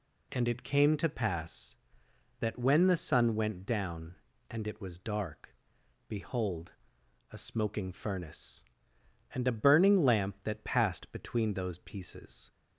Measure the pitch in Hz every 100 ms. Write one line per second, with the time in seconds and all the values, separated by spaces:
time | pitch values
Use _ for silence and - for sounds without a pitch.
0 | _ _ _ 127 120 120 - 143 147 156
1 | 160 - 113 87 80 - - - _ -
2 | _ _ _ _ 113 113 123 151 185 175
3 | - 127 117 110 107 90 95 110 95 82
4 | 80 - _ _ _ 117 107 - 95 87
5 | - 107 85 73 - _ _ _ _ _
6 | _ 104 - 123 107 82 - _ _ _
7 | _ _ _ 110 - 113 107 - 95 -
8 | 110 95 85 - - - _ _ _ _
9 | _ _ _ 127 123 110 139 151 196 202
10 | 139 110 98 - - 110 - 127 104 -
11 | - 101 - 120 110 98 92 85 - 98
12 | 92 92 87 - - _ _